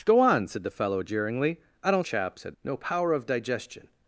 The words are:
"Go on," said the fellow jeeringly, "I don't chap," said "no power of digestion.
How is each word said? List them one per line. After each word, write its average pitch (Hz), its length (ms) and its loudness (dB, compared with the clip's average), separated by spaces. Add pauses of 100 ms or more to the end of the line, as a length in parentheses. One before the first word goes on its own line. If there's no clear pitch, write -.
"Go 226 140 6
on," 180 280 4
said 98 160 -8
the 98 80 -4
fellow 98 320 -2
jeeringly, 113 560 -2 (240)
"I 190 80 2
don't 185 160 0
chap," 98 380 -4
said - 240 -14
"no 135 140 -4
power 175 360 -2
of 127 140 -2
digestion. 120 640 -6 (180)